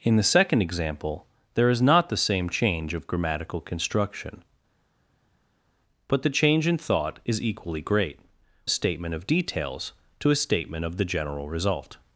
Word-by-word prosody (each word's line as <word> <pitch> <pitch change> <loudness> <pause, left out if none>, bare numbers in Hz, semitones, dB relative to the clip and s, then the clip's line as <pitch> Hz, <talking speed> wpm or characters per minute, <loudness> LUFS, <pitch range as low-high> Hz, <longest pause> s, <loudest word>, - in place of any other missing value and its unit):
In 115 -1 +4
the 110 - +4
second 175 - +6
example 80 -3 -5 0.3
there 120 +1 +4
is 125 0 +2
not 170 +7 +6
the - - -2
same 95 -4 +1
change 85 -6 0
of 85 - -7
grammatical 85 -1 -3
construction, 100 +6 -4 1.6
but 135 -1 0
the 155 - +2
change 155 +3 +4
in 170 -1 +2
thought 155 - -1
is 115 -2 0
equally 85 -9 -5
great; 100 -7 0 0.5
a - - -21
statement 85 0 -1
of 80 +4 -9
details 150 - -2 0.3
to 145 - +3
a - - +3
statement 85 - -1
of 85 +2 -6
the 100 - +2
general 75 -5 -4
result. 85 +3 -3
95 Hz, 160 wpm, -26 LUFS, 80-125 Hz, 1.6 s, second